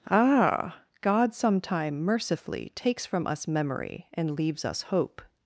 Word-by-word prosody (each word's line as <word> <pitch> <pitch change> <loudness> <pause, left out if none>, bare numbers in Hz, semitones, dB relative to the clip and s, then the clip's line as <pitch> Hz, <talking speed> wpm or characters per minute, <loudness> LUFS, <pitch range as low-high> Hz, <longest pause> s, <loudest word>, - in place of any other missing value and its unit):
Ah! 245 +5 +5 0.2
God 220 +4 +4
sometime 180 -10 0
mercifully 225 +6 -2
takes 245 -1 -1
from 180 -4 -2
us 150 0 -4
memory 155 +2 -3
and 165 -2 -2
leaves 155 0 -2
us - - -3
hope! - - -1
180 Hz, 130 wpm, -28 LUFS, 155-230 Hz, 0.2 s, Ah